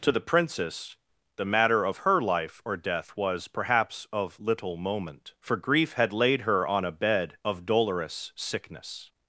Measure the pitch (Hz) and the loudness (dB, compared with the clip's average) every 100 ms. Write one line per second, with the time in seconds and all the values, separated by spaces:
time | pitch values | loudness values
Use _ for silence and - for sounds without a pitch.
0 | - 117 - 165 165 - 82 - - - | 2 0 2 2 2 -4 -6 -6 -14 -18
1 | _ _ _ - 98 107 113 110 95 95 | _ _ _ -6 0 4 4 4 2 0
2 | 190 190 107 87 80 - - 92 92 85 | 2 2 2 0 -2 -10 -8 -6 -2 -4
3 | - - 95 90 - - 98 120 107 - | -4 -4 -2 -2 -6 -8 2 2 2 -6
4 | - 107 95 - 110 113 98 85 92 104 | -8 -6 -6 -4 -2 -2 -2 -4 -2 -2
5 | 85 69 - _ - 110 131 151 156 - | -6 -10 -20 _ -4 -2 2 2 2 2
6 | 110 104 123 135 110 98 80 101 90 80 | 2 4 2 2 2 2 2 0 0 0
7 | 107 104 85 - 107 90 87 110 110 90 | 2 2 0 -4 -6 -4 2 2 2 -2
8 | 78 - - - - 104 - 80 - - | -4 -8 -12 -10 -6 -8 -8 -16 -14 -16
9 | - _ | -18 _